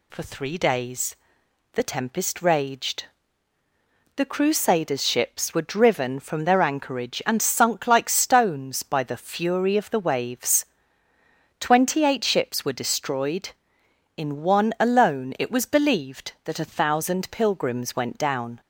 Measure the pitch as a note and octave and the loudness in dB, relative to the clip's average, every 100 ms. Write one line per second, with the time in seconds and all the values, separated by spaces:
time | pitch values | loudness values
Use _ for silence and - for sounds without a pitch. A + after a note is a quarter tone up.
0 | _ - D#3+ - C3+ F3 D#3 B2+ B2 B2 | _ -14 -12 -8 -8 -2 0 0 -4 -6
1 | - - _ _ _ _ _ - - C#3+ | -8 -8 _ _ _ _ _ -4 -2 -4
2 | B2+ - - - F3 D#3 C#3 C3+ - - | -4 -4 -4 0 2 2 0 -6 -6 -6
3 | - _ _ _ _ _ _ _ _ _ | -12 _ _ _ _ _ _ _ _ _
4 | _ - C4+ - D4 D#4 - E3+ D#3 C#3 | _ -6 -4 2 2 2 2 2 2 -2
5 | - B2 - - - E3 D#3 G3+ A#3 F#3 | 0 0 -2 -4 -2 -2 -4 4 4 4
6 | B2+ C3+ - D#3+ D#3 F#3 D#3 C#3 - B2+ | -4 -6 -6 -4 2 4 4 0 -6 -8
7 | B2 - - A3 - - A#3 - - A#3 | -6 -4 -2 0 0 4 2 2 4 4
8 | - - - B3 A3 C#3+ C3 B2+ - C#3 | 4 0 4 4 4 -2 -6 -8 -2 -2
9 | B2+ A#2+ - - E3+ F3+ F#3+ G#3 - A3+ | -2 -6 -8 -4 -2 0 2 0 -2 -2
10 | E3+ C3 A#2+ B2 - - - _ _ _ | 0 -2 -4 -8 -2 -2 -2 _ _ _
11 | _ _ _ _ _ _ - B3 B3+ D#4 | _ _ _ _ _ _ 4 4 4 2
12 | D4 C4 - F3+ - - C#3+ B2+ B2+ - | 0 0 0 0 0 -4 -6 -6 -4 -4
13 | - C3+ C#3 F3+ - - _ _ _ _ | -4 -4 -2 -4 -8 -18 _ _ _ _
14 | _ - D3+ C#3+ E3 G3+ A3 - A#3+ B3 | _ -8 -6 -4 2 2 2 0 2 4
15 | G#3+ C#3 C3 - - B3 - D4 D4 G3+ | 4 2 -8 -6 -4 -2 2 2 2 0
16 | C3+ C3+ - _ - D#3 D#3 - D3+ D3+ | -4 -12 -14 _ -10 -6 -6 -2 0 0
17 | D#3+ F#3 - - A3 F#3+ C3 B2 B2 - | 0 -4 -4 0 0 0 -2 -2 -4 -4
18 | A#2+ - D3 B2+ A#2 A#2+ | -4 -2 -2 -2 -6 -12